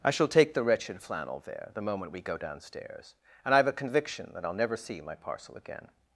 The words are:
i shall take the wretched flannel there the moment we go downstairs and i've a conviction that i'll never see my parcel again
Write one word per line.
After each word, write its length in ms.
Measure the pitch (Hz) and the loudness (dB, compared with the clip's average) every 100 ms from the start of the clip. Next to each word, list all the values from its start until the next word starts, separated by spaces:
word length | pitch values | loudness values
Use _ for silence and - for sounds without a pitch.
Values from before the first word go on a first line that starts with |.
i 80 | - | 2
shall 160 | - 151 | 4 6
take 260 | 160 151 | 6 6
the 100 | 135 | 4
wretched 380 | 117 113 - 90 | 4 2 0 -12
flannel 420 | - 90 64 67 | -6 -6 -4 -8
there 260 | - - - | -8 -12 -10
the 80 | - | -6
moment 300 | 104 98 87 | -4 -4 -6
we 100 | 90 | -8
go 160 | 92 82 | -6 -6
downstairs 760 | 82 73 - - - - - _ _ - | -6 -10 -12 -14 -12 -14 -16 _ _ -10
and 80 | 127 | 4
i've 140 | 139 139 | 6 6
a 60 | |
conviction 580 | 135 139 143 147 - - | 0 0 0 0 -10 -10
that 100 | 90 | -6
i'll 100 | 85 | -4
never 220 | 95 113 | 0 0
see 240 | 113 - 92 | -2 -6 -10
my 160 | 76 | -10
parcel 400 | 78 - - - | -10 -8 -8 -10
again 340 | - - - - _ _ | -16 -12 -12 -14 _ _